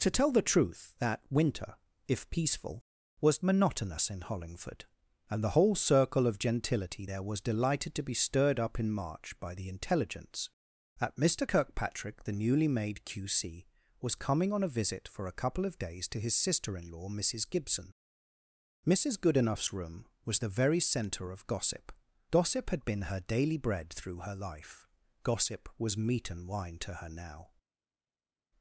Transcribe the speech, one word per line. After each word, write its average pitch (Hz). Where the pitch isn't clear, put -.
To 196
tell 277
the 240
truth, -
that 113
winter, 147
if -
peaceful, -
was 147
monotonous 180
in 95
Hollingford; 85
and 107
the 107
whole 196
circle 135
of 113
gentility 117
there 95
was 101
delighted 127
to 147
be 135
stirred 135
up 113
in 110
March 90
by 90
the 95
intelligence -
that -
Mister -
Kirkpatrick, -
the 107
newly 120
made 107
Q 95
C, 87
was 123
coming 170
on 202
a 156
visit 107
for 95
a -
couple 131
of 190
days 87
to -
his 110
sister 113
in 85
law, 82
Missus 104
Gibson. 98
Missus 190
Goodenough's 127
room 85
was 110
the 101
very 147
centre 98
of 95
gossip; -
gossip 180
had 165
been 104
her 92
daily 143
bread 92
through 90
her 101
life, 92
gossip -
was 110
meat 113
and 87
wine 90
to 95
her 82
now. 80